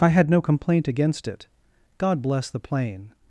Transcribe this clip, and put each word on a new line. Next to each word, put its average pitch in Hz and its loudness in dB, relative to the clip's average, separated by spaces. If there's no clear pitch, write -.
I 170 4
had 165 4
no 170 4
complaint 165 0
against 147 -2
it. - -12
God 185 -2
bless 131 -4
the 120 -8
plain!" 107 -6